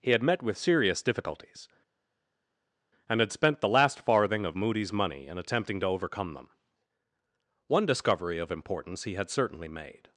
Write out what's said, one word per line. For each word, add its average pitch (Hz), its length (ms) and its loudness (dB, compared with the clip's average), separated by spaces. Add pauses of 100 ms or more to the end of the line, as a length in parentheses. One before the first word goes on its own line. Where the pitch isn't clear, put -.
He 127 100 0
had 117 120 4
met 175 180 2
with 110 160 -4
serious 127 460 2
difficulties, - 640 -6 (1400)
and 113 100 2
had 110 140 2
spent 151 280 2
the 104 80 0
last 135 300 4
farthing 104 460 4
of 82 120 -4
Moody's 107 360 -2
money 80 340 -2
in 82 120 -10
attempting 101 420 -4
to 95 60 -2
overcome 92 480 -4
them. 64 160 -16 (1200)
One 190 180 2
discovery 87 520 0
of 85 140 -4
importance 85 520 -8
he 104 100 -6
had 98 160 -4
certainly 85 400 -4
made. 78 360 -16 (100)